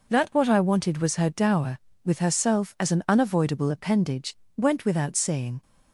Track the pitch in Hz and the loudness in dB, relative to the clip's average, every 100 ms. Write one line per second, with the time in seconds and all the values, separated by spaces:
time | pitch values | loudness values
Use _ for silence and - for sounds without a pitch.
0 | _ 240 311 294 254 214 185 196 180 151 | _ 0 2 0 2 2 4 0 0 -2
1 | 160 - 165 - 214 190 127 131 - - | -2 0 -2 0 0 2 -2 -8 -14 -8
2 | 180 165 180 - 233 214 202 - 175 175 | -4 0 0 0 0 0 -2 -6 -2 0
3 | - 214 240 180 156 143 143 147 170 214 | 2 2 2 0 0 0 -2 -2 0 0
4 | 170 131 - - - - 269 302 208 165 | 0 -4 -8 -16 -14 -2 -2 0 -2 -2
5 | 147 - - 147 123 123 _ _ _ | -2 -4 -4 -4 -4 -8 _ _ _